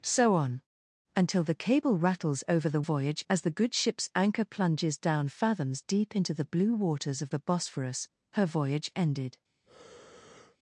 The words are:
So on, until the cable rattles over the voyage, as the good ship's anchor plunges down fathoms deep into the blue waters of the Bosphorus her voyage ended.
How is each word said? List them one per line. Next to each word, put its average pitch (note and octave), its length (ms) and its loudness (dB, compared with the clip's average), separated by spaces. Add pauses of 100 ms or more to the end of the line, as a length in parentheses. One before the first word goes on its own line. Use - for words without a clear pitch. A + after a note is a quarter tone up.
So A#3 320 4
on, C3+ 280 2 (540)
until F#3 280 2
the D#3 100 0
cable B3+ 440 2
rattles E3 520 0
over E3 200 2
the D3+ 120 2
voyage, D3 500 -2
as F#3 120 2
the F3 80 0
good A3 220 0
ship's - 420 -4
anchor G#3 300 2
plunges E3 540 -2
down D3+ 320 0
fathoms D3 500 -2
deep G#3 340 -2
into F3 200 0
the D3+ 100 -4
blue G3 300 0
waters D3+ 480 -2
of C#3+ 80 -8
the D3 100 -2
Bosphorus C#3 680 -4 (240)
her G3+ 140 2
voyage D3+ 500 -2
ended. C#3 420 -2 (1300)